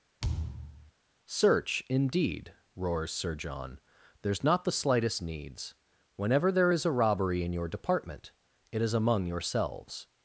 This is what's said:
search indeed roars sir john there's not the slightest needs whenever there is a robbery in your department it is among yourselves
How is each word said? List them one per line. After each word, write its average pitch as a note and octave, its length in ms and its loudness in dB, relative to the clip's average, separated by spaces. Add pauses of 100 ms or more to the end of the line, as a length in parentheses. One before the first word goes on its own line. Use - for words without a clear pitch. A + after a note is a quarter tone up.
(1300)
search - 640 2
indeed C3 640 0 (240)
roars E2+ 360 -2
sir E2 220 -4
john C#2 460 -8 (420)
there's G2+ 220 0
not E3+ 200 4
the F3 80 0
slightest A#2 500 0
needs D2 520 -10 (420)
whenever C#3 360 2
there F3+ 200 4
is E3+ 140 0
a E3+ 60 2
robbery G2 520 2
in F2 100 -2
your E2+ 140 -2
department - 640 -4 (400)
it A2 100 -2
is A2 120 0
among A2 320 2
yourselves F2 840 -4 (180)